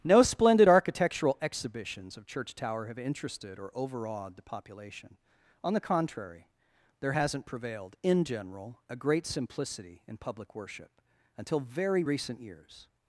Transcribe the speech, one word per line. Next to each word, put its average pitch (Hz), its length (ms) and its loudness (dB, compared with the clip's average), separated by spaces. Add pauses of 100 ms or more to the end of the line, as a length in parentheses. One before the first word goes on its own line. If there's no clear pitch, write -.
No 202 200 10
splendid 226 440 8
architectural 175 760 4
exhibitions 107 720 -8
of 104 100 -18
Church - 300 -10
tower 110 320 -6
have 117 100 -12
interested 123 600 -8
or 98 140 -12
overawed 110 640 -8
the - 40 -20
population. 104 760 -16 (440)
On 185 120 -2
the 214 80 0
contrary, 107 680 -4 (540)
there 139 100 -2
hasn't 143 380 -2
prevailed 113 560 -10
in 180 200 4
general 104 560 -8 (100)
a 123 60 -8
great 147 300 -2
simplicity 117 840 -8
in 110 100 -12
public 107 360 -12
worship, - 480 -14 (340)
until 147 240 -4
very 175 440 0
recent 143 400 -2
years. 92 480 -18 (200)